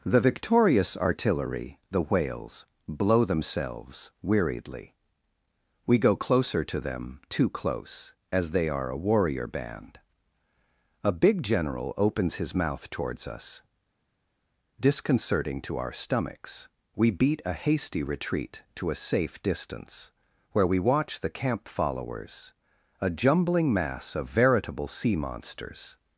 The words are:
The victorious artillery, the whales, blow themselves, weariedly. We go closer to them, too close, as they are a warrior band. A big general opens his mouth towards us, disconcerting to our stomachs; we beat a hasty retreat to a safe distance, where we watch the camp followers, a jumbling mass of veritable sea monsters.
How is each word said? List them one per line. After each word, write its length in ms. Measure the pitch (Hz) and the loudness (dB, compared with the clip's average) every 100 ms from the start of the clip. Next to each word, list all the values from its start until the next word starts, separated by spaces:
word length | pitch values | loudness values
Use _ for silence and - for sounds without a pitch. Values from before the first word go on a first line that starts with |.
The 180 | 104 117 | 6 6
victorious 760 | 120 120 - 233 214 117 92 | 6 0 2 4 6 6 2
artillery, 840 | - - - 117 76 64 62 60 - _ | 0 0 2 0 0 0 -4 -8 -14 _
the 120 | 95 | -2
whales, 640 | 78 95 71 60 55 - - _ - | 2 0 0 -6 -12 -16 -20 _ -12
blow 380 | 73 98 117 | 0 4 6
themselves, 840 | 98 85 78 - 65 58 62 - - _ | 6 2 0 -2 -4 -8 -12 -16 -16 _
weariedly. 720 | 87 104 80 60 - 64 50 _ _ _ _ _ _ _ _ _ - | 0 2 2 -2 -8 -12 -14 _ _ _ _ _ _ _ _ _ 2
We 120 | 120 | 6
go 160 | 110 | 6
closer 480 | 98 - 127 131 87 | 2 2 2 2 -2
to 160 | 73 78 | -2 -4
them, 400 | 69 64 62 67 _ | -4 -6 -10 -12 _
too 200 | - 117 | 0 0
close, 640 | - 92 60 - - - _ _ | 0 -2 -4 -8 -16 -16 _ _
as 220 | 92 82 | -2 0
they 160 | 87 80 | 0 0
are 200 | 71 64 | -2 -4
a 80 | 69 | -4
warrior 520 | 98 110 87 65 60 | 2 2 2 0 -4
band. 500 | 73 58 55 52 - _ _ _ _ _ _ _ _ _ _ | -6 -8 -12 -16 -20 _ _ _ _ _ _ _ _ _ _
A 80 | 104 | -2
big 320 | 85 190 202 | 4 4 4
general 500 | 101 104 76 62 65 - | 0 0 0 -2 -6 2
opens 380 | 104 110 87 | 2 2 0
his 200 | - 80 | 0 -2
mouth 340 | 90 80 69 - | 0 -2 -4 -8
towards 380 | - 65 62 - | -6 -6 -6 -10
us, 340 | 57 - - _ _ _ _ _ _ _ _ _ _ _ _ | -10 -12 -16 _ _ _ _ _ _ _ _ _ _ _ _
disconcerting 800 | 127 - - 127 - 85 73 69 | 0 2 2 2 2 0 0 -6
to 140 | - 65 | -4 -6
our 160 | 62 | -4
stomachs; 800 | - - 120 82 - - - - _ _ - | -8 -2 -2 -2 -8 -14 -14 -16 _ _ 2
we 140 | 117 | 2
beat 320 | 85 135 151 | 4 0 2
a 80 | 95 | -4
hasty 500 | 82 147 151 - - | -2 0 0 -2 -4
retreat 600 | 69 73 - 78 60 - _ - | -4 -4 -4 -4 -4 -12 _ -6
to 140 | 87 | -4
a 60 | 73 | -4
safe 460 | - 101 78 - | -2 -2 -2 -4
distance, 680 | - 85 - 55 - - - _ _ _ _ | -2 -2 -6 -12 -12 -16 -16 _ _ _ _
where 160 | 107 92 | 0 2
we 120 | 92 | 4
watch 400 | 95 147 151 - | 4 2 -2 -6
the 100 | - | -6
camp 380 | - 131 110 - | -4 -4 -4 -6
followers, 880 | - 78 65 60 57 53 - - _ _ _ _ _ | -2 -2 -2 -8 -10 -12 -16 -18 _ _ _ _ _
a 80 | 95 | -4
jumbling 640 | 80 127 165 170 175 160 | 2 4 4 4 2 2
mass 420 | 98 73 64 - - | 2 0 -6 -6 -6
of 140 | 65 | -2
veritable 580 | 73 131 117 - 67 71 | 4 4 4 0 -6 -6
sea 300 | - 123 90 | -2 0 2
monsters. 800 | 69 58 - - - - - - _ | -2 -6 -12 -12 -12 -12 -16 -18 _